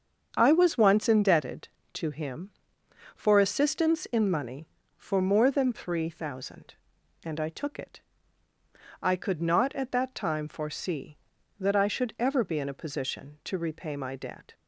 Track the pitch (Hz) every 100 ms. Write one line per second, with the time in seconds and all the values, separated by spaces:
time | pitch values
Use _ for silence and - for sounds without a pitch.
0 | _ _ _ - 240 320 359 - 208 208
1 | - 220 196 165 131 - - _ _ -
2 | 156 139 143 127 196 _ _ _ _ _
3 | - _ - 208 196 - 285 - 320 320
4 | - 226 202 165 123 135 160 _ _ _
5 | - 196 185 202 254 269 262 - - 170
6 | 165 - 156 135 - - - _ _ _
7 | _ _ 165 151 156 - 285 - - -
8 | _ _ _ _ _ _ _ _ - -
9 | 180 185 208 160 165 175 254 - 269 247
10 | 262 - 180 151 151 - 151 - - 151
11 | 151 - _ _ _ _ 190 202 202 -
12 | 247 - 262 269 185 156 139 139 156 151
13 | 135 - 143 147 - 180 165 160 160 143
14 | 131 135 131 - - -